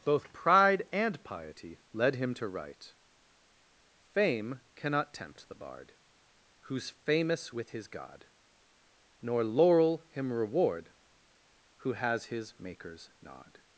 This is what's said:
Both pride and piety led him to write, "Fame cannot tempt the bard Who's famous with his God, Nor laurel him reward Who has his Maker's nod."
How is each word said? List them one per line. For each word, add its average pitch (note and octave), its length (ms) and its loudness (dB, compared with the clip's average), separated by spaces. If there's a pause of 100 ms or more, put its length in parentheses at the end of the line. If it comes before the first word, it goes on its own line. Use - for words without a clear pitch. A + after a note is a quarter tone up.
Both D3 300 0
pride F#3+ 580 6
and G3+ 320 -2
piety E2 560 -12 (140)
led B2+ 220 2
him B2+ 200 -4
to A2+ 120 -6
write, D#2+ 480 -10 (1040)
"Fame B2+ 640 -2 (140)
cannot D3 380 -4
tempt - 340 -16
the - 80 -16
bard C2 380 -16 (680)
Who's - 280 -8
famous D#3+ 640 -2
with A#2 200 -8
his A2 160 -10
God, C#2 400 -16 (920)
Nor A#2+ 220 -2
laurel D#3+ 680 4
him C3+ 220 -6
reward A2+ 600 0 (840)
Who C3 160 -4
has A#2 340 -2
his A2+ 320 -10
Maker's F2 500 -14 (120)
nod." C2 380 -20 (180)